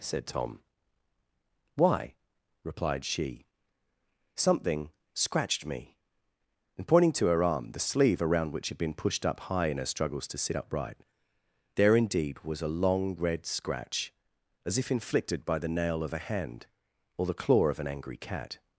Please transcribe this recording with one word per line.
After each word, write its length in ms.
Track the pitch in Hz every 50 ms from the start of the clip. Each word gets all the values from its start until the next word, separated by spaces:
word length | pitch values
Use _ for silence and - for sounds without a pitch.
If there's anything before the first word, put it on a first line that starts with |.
| -
said 220 | - - 71 60
Tom. 380 | - - 67 62 58 53 - _ _ _ _ _ _ _ _ _ _ _ _ _ _ _ _ _ _ _ _ _ _ _
"Why," 400 | 139 160 185 131 - - 62 _ _ _ _ _ _ _ _ _ _ _
replied 420 | 82 80 - 85 78 71 67 69
she, 400 | - - - 78 67 60 60 _ _ _ _ _ _ _ _ _ _ _ _ _ _ _ _ _ _ _
"something 540 | - - 185 180 - - 90 78 76 76 78 _ _ _ _ _
scratched 500 | - - - - 160 120 95 - - -
me;" 320 | 76 71 62 62 - _ _ _ _ _ _ _ _ _ _ _ _ _ _ _ _ _
and 120 | - 95
pointing 240 | - 160 175 175 165
to 160 | - - 110
her 160 | 87 85 82 87
arm, 300 | 87 78 67 57 55 60
the 140 | - -
sleeve 340 | - - 135 143 123 90 -
around 300 | 85 80 85 82 80 78
which 180 | 71 - - -
had 100 | - -
been 160 | 85 80 80
pushed 320 | - - 104 - - -
up 140 | 87 - -
high 260 | - - 95 90 85
in 100 | 80 71
her 80 | 69 65
struggles 420 | - - - 80 73 67 69 - -
to 100 | - 69
sit 180 | - - 73
upright, 480 | 73 - - - 76 67 55 - _ - _ _ _ _ _ _ _ _ _ _ _ _ _ _
there 220 | - 101 104 110 117
indeed 420 | 117 101 - 87 76 71 69 -
was 220 | - 78 78 76
a 140 | 82 76 80
long, 380 | 85 92 92 92 95 95 98 92
red 300 | 85 87 85 82 80 -
scratch 680 | - - - - - 73 62 57 - - - - - _ _ _ _ _ _ _ _ _ _ _
as 140 | 85 92 127
if 120 | 127 -
inflicted 540 | 135 117 - - - 135 - - 90 73 -
by 140 | - 82 78
the 100 | 76 80
nail 340 | 82 85 85 85 82 80
of 120 | 80 71 78
a 40 | 78
hand 480 | - - 113 98 80 64 57 58 - _ _ _ _ _ _ _ _ _ _ -
or 80 | 92
the 80 | 87 87
claw 320 | - - - 131 110 85
of 140 | 76 71 73
an 80 | 73 71
angry 300 | 71 71 - 67 60 -
cat. 420 | - - 101 73 60 - - - _ _ _